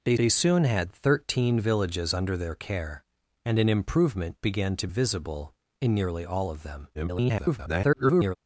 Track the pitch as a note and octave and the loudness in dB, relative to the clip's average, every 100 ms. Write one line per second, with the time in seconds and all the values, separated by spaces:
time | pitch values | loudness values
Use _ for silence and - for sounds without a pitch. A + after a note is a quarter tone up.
0 | - A#2+ A#2 - F3 F3 C#3+ G#2 F2 - | 2 2 2 2 2 4 4 2 -2 -2
1 | C#3 D3 - C3 B2 A#2 G#2+ G#2+ F#2 F2 | 0 0 0 0 2 2 2 0 0 -2
2 | E2+ F2+ F#2+ F#2 E2+ D#2 - F#2+ D#2+ D2 | -4 -2 -2 -2 -4 -8 -6 -6 -6 -10
3 | _ _ _ _ A#2+ A2+ A2 G#2 G2 D#3+ | _ _ _ _ -2 2 4 2 2 2
4 | E3+ G2 E2+ - A2 G#2 F#2+ F#2 F#2 F#2 | 2 0 -6 -4 -4 -2 -2 -2 -4 -2
5 | B2+ F#2 D#2 D2+ D2 _ _ _ B2+ G#2 | -2 -2 -6 -8 -10 _ _ _ 0 2
6 | F#2 E2+ E2+ F#2 F#2+ D#2 D2+ D2 C#2+ D#2 | 0 -4 -4 -4 -4 -6 -10 -12 -10 -6
7 | E2 F2+ B2 G#2+ - B2+ - E2 A#2+ D3 | -4 0 0 2 0 -2 -2 0 2 4
8 | C3 F3 G2 F#2 | 4 4 2 -2